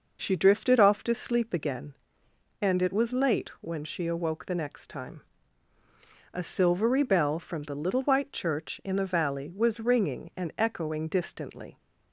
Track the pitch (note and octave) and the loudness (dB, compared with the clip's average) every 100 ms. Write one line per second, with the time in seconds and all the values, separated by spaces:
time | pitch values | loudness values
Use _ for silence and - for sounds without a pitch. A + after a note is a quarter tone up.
0 | _ - - F3+ F#3+ G#3 - B3 G3+ G3+ | _ -12 -4 4 6 6 4 6 6 4
1 | - A#3 - A#3+ A#3 D#3+ D3+ B2+ C#3+ - | -2 -2 0 0 0 -4 -4 -6 -10 -16
2 | _ _ _ _ _ _ G3+ F3+ F3+ G3+ | _ _ _ _ _ _ 0 2 2 0
3 | A#3 B3 C4+ F#3 - - - D#3+ D3+ - | 0 2 2 0 -2 -12 -8 -6 -6 -4
4 | E3+ E3+ E3 D#3+ - F3 D3 - - C#3+ | -4 -2 -2 -4 -4 -4 -4 -8 -12 -10
5 | B2+ D#3 _ _ _ _ _ _ _ _ | -10 -14 _ _ _ _ _ _ _ _
6 | - - _ - E3+ - F3 F3+ A3+ C4 | -20 -20 _ -6 -4 2 2 4 2 2
7 | C4+ F#3 D3 D#3+ - D#3+ D3 C#3+ E3 B3 | 4 2 2 -2 -4 -8 -6 -4 -2 0
8 | C4+ C4+ - - F3 D3+ - - F#3+ G3 | 2 0 0 -4 -2 -2 -6 -10 -4 -2
9 | F#3+ F3 D3+ C#3 D3 F#3+ A#3 A3 A3+ B3 | 0 0 0 -2 -8 0 0 0 0 2
10 | F3 B2+ - - F3+ - - - D#3 D#3 | 2 -2 -8 -6 -6 -2 -2 -2 -4 -2
11 | D#3+ F#3 F3 - D3 - - C#3 _ _ | 0 -2 -2 -8 -10 -10 -14 -16 _ _
12 | _ | _